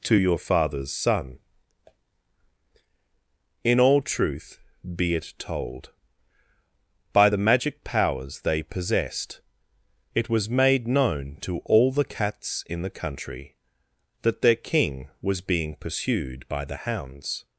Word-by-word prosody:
"To 115 Hz, -, +4 dB
your 95 Hz, -4 st, +4 dB
father's 70 Hz, -3 st, 0 dB
Son 65 Hz, 0 st, -1 dB, 2.2 s
in 120 Hz, +1 st, +4 dB
all 135 Hz, +3 st, +7 dB
truth -, -, -3 dB, 0.4 s
be 85 Hz, -1 st, +1 dB
it 80 Hz, -, -5 dB
told" 65 Hz, +1 st, -7 dB, 1.2 s
By 105 Hz, 0 st, +8 dB
the 105 Hz, 0 st, +2 dB
magic 120 Hz, +8 st, +2 dB
powers 70 Hz, +1 st, -1 dB
they 80 Hz, 0 st, 0 dB
possessed 90 Hz, +3 st, -3 dB, 0.7 s
it 115 Hz, +1 st, 0 dB
was 110 Hz, -2 st, +1 dB
made 130 Hz, -1 st, +4 dB
known 75 Hz, -, 0 dB
to 90 Hz, -2 st, -4 dB
all 120 Hz, +4 st, +5 dB
the 145 Hz, +1 st, +1 dB
cats 105 Hz, -1 st, -3 dB
in 85 Hz, 0 st, -5 dB
the 95 Hz, -, -3 dB
country 75 Hz, -3 st, -8 dB, 0.7 s
that 115 Hz, -1 st, 0 dB
their 115 Hz, -1 st, +7 dB
King 65 Hz, -10 st, -1 dB
was 95 Hz, -1 st, -1 dB
being 85 Hz, -5 st, -1 dB
pursued 75 Hz, -, -3 dB
by 70 Hz, -1 st, -4 dB
the -, -, -8 dB
hounds. 70 Hz, +1 st, -5 dB
90 Hz, 125 wpm, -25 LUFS, 75-115 Hz, 2.2 s, By